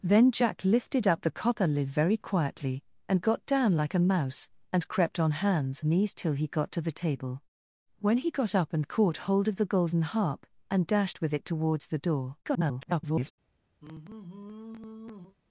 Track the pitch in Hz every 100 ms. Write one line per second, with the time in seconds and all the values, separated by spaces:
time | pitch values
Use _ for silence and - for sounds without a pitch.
0 | 175 208 254 - 240 - 190 233 - 262
1 | 208 165 160 - 220 - 170 143 135 139
2 | 165 220 - 190 147 - 135 131 _ -
3 | - 190 220 - - 277 240 165 151 180
4 | 180 185 135 - - - - 180 - -
5 | 170 - 160 151 202 175 135 135 151 170
6 | 208 - 165 139 151 156 147 - 160 -
7 | 170 135 127 131 _ _ _ _ _ _
8 | 202 240 330 - 226 196 160 160 143 -
9 | 196 156 - 196 202 190 202 190 170 165
10 | 156 220 180 - - - _ 190 170 208
11 | 190 - 156 147 - 160 160 156 - 151
12 | 175 147 131 139 - 254 160 127 - 131
13 | 147 156 135 _ _ _ _ _ 156 160
14 | 156 214 175 202 202 214 220 226 220 220
15 | 220 208 180 _ _